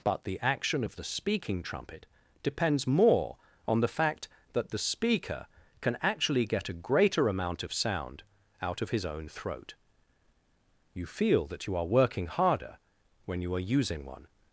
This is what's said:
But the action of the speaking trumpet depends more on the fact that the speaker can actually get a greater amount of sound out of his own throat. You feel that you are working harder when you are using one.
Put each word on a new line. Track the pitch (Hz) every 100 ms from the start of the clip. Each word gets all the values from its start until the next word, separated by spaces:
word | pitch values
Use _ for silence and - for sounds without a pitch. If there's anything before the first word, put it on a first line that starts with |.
But | - 95
the | - 92
action | 123 135 - 147
of | 110 -
the |
speaking | - - - 208 - 92
trumpet | - 71 62 80 - _ _ _
depends | - 135 165 143 131
more | 143 226 113 65 - _ _ -
on | 113
the | 117
fact | - 156 156 - - _
that | 123 -
the | 107
speaker | - - 233 226 - 71 - - - _
can | 131 123
actually | 180 196 - 131 113
get | 104 -
a |
greater | 87 - 139 202 - 120
amount | 95 90 85
of | 87
sound | - 113 92 64 67 - _ _ _
out | 90 87
of | 110
his | 113
own | 87 76 78
throat. | - 98 67 - - _ _ _ _ _ _ _ _ _ _ _
You | 90 87
feel | - 220 127 76
that | 85 -
you | 90
are |
working | 85 120 127 - 85
harder | - 185 139 58 - _ _ _ _
when | - 90
you | 87
are | 90 92
using | 139 120 80
one. | 67 64 - _ _